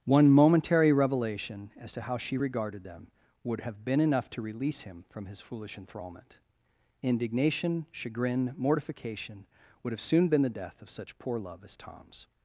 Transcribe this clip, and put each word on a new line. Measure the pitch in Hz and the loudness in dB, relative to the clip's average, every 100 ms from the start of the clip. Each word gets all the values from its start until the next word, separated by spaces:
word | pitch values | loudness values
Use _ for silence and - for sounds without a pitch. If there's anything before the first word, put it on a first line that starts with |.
One | - 139 147 | 6 8 10
momentary | 139 151 165 - 165 156 | 10 8 6 4 4 6
revelation | 139 135 131 113 104 - 104 101 - | 4 2 0 -2 -4 -8 -12 -14 -14
as | 117 | -12
to | - | -10
how | 113 123 | -6 -6
she | - | -4
regarded | 131 139 127 107 101 | -4 -2 -4 -6 -8
them | 92 85 90 _ _ _ | -16 -16 -20 _ _ _
would | 120 113 | -6 -6
have | 120 104 110 | -6 -10 -2
been | 135 | 2
enough | 156 131 - | 2 2 -2
to | - | -8
release | 110 110 139 147 | -8 -4 -6 -6
him | 101 87 - | -12 -16 -16
from | 110 95 | -14 -12
his | 101 | -14
foolish | - 117 104 - | -12 -12 -10 -14
enthrallment. | 92 110 90 85 _ - _ _ _ _ _ _ | -14 -12 -12 -14 _ -20 _ _ _ _ _ _
Indignation, | 131 117 117 117 151 - 175 170 156 | -2 -2 -2 0 0 0 -4 -4 -6
chagrin, | - 120 113 123 123 127 139 | -12 -10 -4 -2 -2 -4 -2
mortification | 131 156 - - 117 107 - 101 - _ _ _ | 0 0 -2 -12 -10 -10 -12 -16 -20 _ _ _
would | 123 | -8
have | 113 | -8
soon | - 160 180 | 2 4 4
been | 151 | 4
the | 135 | 2
death | 104 87 _ | -2 -12 _
of | 101 | -16
such | - 101 - | -14 -14 -12
poor | 131 117 | -6 -6
love | 92 87 | -6 -14
as | 98 - | -18 -18
Tom's. | - 85 - - - _ | -18 -18 -20 -20 -20 _